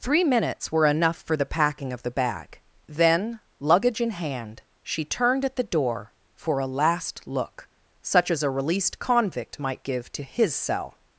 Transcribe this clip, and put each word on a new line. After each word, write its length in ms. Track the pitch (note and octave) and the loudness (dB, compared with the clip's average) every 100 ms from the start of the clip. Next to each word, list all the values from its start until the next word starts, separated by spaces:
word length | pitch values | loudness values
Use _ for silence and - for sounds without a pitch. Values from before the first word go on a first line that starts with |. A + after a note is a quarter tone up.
Three 220 | A#3+ D#4 | 2 2
minutes 480 | E4+ B3 D3 - - | 2 2 0 -4 -2
were 160 | D#3+ D#3 | 2 4
enough 300 | D3+ E3 E3+ | 4 0 -2
for 200 | - D3+ | -4 -2
the 80 | |
packing 480 | C3+ - D3 C#3+ C3+ | 0 2 0 0 -8
of 80 | B2 | -4
the 80 | B2+ | -4
bag; 500 | B2+ B2 F#2+ D2 - _ _ - | 0 -2 -2 -12 -20 _ _ -14
then, 520 | D3+ E3 E3 A3 A#3 _ _ | 2 4 4 0 -8 _ _
luggage 420 | D3 F3+ A#3+ A3 | 4 4 4 0
in 80 | A#3 | -4
hand, 540 | F3 D#3+ C3 A2 A2 _ _ | -2 -6 -6 -8 -14 _ _
she 240 | - - | -8 -6
turned 400 | D3+ - B3 C4 | -4 0 0 2
at 120 | C4 - | -2 -2
the 60 | |
door 520 | G#3 E3 B2+ A2 G#2 _ _ | 0 0 0 -2 -10 _ _
for 240 | _ E3 C3+ | _ -2 0
a 80 | |
last 600 | C3+ C3 D#3 E3+ - - - | 0 2 2 2 -6 -12 -6
look, 420 | C3+ - - - _ _ _ | -4 -4 -8 -20 _ _ _
such 300 | - F#3 F3 | 2 2 2
as 100 | D#3 | 0
a 80 | C#3+ | 0
released 480 | C3+ C#3 F#3+ - - | 0 -2 -2 -2 -6
convict 600 | - A#3+ G#3+ B2+ A2+ - | 0 2 2 -4 -10 -6
might 260 | C#3 B2+ | -6 -4
give 260 | - B2+ A#2+ | -4 -4 -4
to 100 | - | -12
his 320 | C#3 - G3 - | -8 0 0 0
cell. 400 | - G#2 C#2 _ _ | -4 -4 -4 _ _